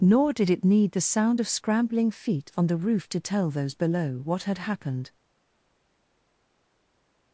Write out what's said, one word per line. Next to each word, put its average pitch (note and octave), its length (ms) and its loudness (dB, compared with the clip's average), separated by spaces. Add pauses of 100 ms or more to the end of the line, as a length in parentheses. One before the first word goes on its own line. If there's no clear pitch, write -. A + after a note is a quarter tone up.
Nor B3+ 300 4
did G3 160 0
it F3+ 160 0
need G3+ 280 4
the F#3 80 -2
sound A3+ 400 0
of A3 80 -2
scrambling A3+ 600 0
feet E3+ 460 -4
on F3 120 2
the E3+ 100 0
roof G3 320 -2
to F3 100 -4
tell F#3+ 300 -2
those C#3 240 -4
below D#3+ 500 -2
what E3+ 200 -4
had G3 120 -4
happened. E3 540 -6 (2250)